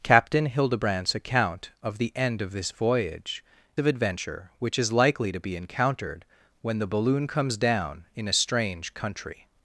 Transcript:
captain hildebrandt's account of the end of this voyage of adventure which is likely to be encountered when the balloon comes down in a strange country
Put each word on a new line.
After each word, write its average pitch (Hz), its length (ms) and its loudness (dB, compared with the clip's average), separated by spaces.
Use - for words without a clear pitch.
captain 147 440 6
hildebrandt's 117 640 0
account 104 580 -2
of 107 140 -6
the 113 180 -2
end 123 260 -2
of 95 100 -4
this 98 200 -6
voyage 110 720 -2
of 147 80 0
adventure 95 720 -2
which 117 200 -2
is 113 140 2
likely 120 400 4
to 90 80 -4
be 92 160 -6
encountered 101 680 -2
when 113 160 -2
the 107 80 0
balloon 120 400 2
comes 139 300 -2
down 95 480 0
in 107 120 -6
a 98 40 -2
strange 110 600 -2
country - 540 -8